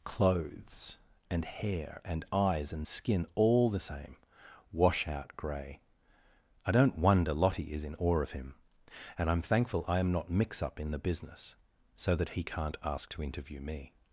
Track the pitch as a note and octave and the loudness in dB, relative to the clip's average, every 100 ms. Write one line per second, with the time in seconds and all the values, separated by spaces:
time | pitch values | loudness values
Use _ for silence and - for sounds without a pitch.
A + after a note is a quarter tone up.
0 | - - F#2+ F#2 D#2 D#2+ - - - - | -10 2 4 4 -2 -10 -16 -10 -10 -10
1 | _ _ _ E2+ D#2+ - G#2+ F2+ D2 - | _ _ _ -4 -2 -6 -4 -4 -6 -12
2 | F2+ E2 - G2 G2 D#2+ D2 D#2 D#2 - | -6 -6 -2 2 2 0 -4 -4 -2 -2
3 | - G2 E2 - A2 A#2+ A#2+ G2 - C#2+ | 2 0 0 2 4 6 4 0 -4 -8
4 | C#2 C2+ _ _ - - _ E2 F2+ F2 | -10 -18 _ _ -20 -20 _ 4 4 4
5 | - D2 - - D#2 C#2+ C#2 D2 _ _ | -4 -6 -8 -8 -6 -6 -8 -16 _ _
6 | _ _ _ _ _ _ - G#2+ C3+ - | _ _ _ _ _ _ 2 4 4 4
7 | F2 F#2+ E2 D2+ F#2 - D2+ D2+ D2 D2+ | 6 6 4 4 2 2 -6 -6 -6 -2
8 | E2+ E2 C#2+ C#2 C2 - _ _ _ - | 2 2 0 -6 -10 -16 _ _ _ -18
9 | - - E2 E2+ - A2+ A#2+ F2 F2 F2+ | -14 -2 0 0 2 2 2 -2 0 0
10 | F#2 F2 - F2+ A2 - D2 - D2+ D2+ | 2 0 0 0 0 -2 -4 -4 -6 -2
11 | F2+ E2 C#2 C#2 - - _ _ _ - | -2 -4 -6 -12 -14 -14 _ _ _ -6
12 | - E2+ F2 - E2 - D2+ D2+ D2+ C#2 | -2 0 0 -4 -6 -4 -4 -4 -6 -6
13 | - - D2 C#2+ C#2 C#2 C#2+ D#2 C#2 _ | -8 -6 -6 -6 -10 -10 -8 -10 -12 _
14 | _ | _